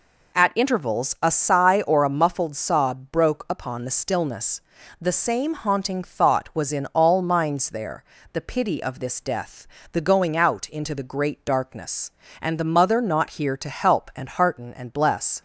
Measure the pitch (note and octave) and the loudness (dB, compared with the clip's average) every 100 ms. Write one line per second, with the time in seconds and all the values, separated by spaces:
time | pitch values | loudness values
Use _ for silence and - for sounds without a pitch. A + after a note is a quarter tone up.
0 | _ _ _ F3+ F3+ - C4 A3+ C3+ A2 | _ _ _ 2 2 2 0 0 0 -2
1 | C3+ - E3 - - F3+ F3+ G3 - D3+ | -4 -2 0 0 2 4 6 4 2 2
2 | C#3+ C#3 E3+ - E3 C#3 - E3 C3+ B2+ | 2 2 0 2 -6 -4 0 2 0 -2
3 | C3 E3 D#3+ D3+ - D#3+ B2+ A#2+ B2 - | -4 2 2 2 -6 -8 -6 -8 -4 -4
4 | - F#3 D#3 A2 - - _ _ - - | -2 -2 -2 -4 -6 -8 _ _ -20 -6
5 | E3+ F3 - A#3+ D4 D#4 G#3+ G3 F#3+ F#3 | -2 -2 0 -2 -2 -4 -2 -2 -2 -6
6 | F3 - E3 A#2+ - D#3+ C#3+ C#3+ C#3 E3 | -8 2 4 4 -2 -4 -2 -4 -2 2
7 | D#3+ F#3 F3 F3 D#3 C#3+ - A2 G2+ - | 4 4 2 0 0 -2 -4 -6 -8 -12
8 | _ - - E3+ - B3 G#3+ D3+ - B2+ | _ -20 -8 -8 -4 -4 -2 -4 -6 -6
9 | B2+ - - A2 F2 - - - - E3+ | -6 -6 -4 -6 -6 -16 -20 -20 -6 -2
10 | D3+ G3 F3 D#3 E3+ G#2+ - D#3 D3+ C#3 | 2 2 2 2 2 0 -8 -8 -6 -6
11 | C3 C#3 D3 - - C3 B2+ A2+ E2+ - | -6 -2 -2 -2 -2 -2 -2 -10 -8 -8
12 | - _ - - D3 D#3+ D#3+ E3+ F#3 A3+ | -8 _ -20 -8 -6 -2 2 4 4 2
13 | A3+ D#3 - - C#3+ C3+ D3+ - F#3+ C#3 | 2 0 0 -2 -2 -2 -8 0 2 2
14 | - - C3 - F3+ - A#2+ - B2 C#3+ | 0 -12 -10 0 0 0 -14 -12 -10 0
15 | D3+ - - - | 2 2 -4 -4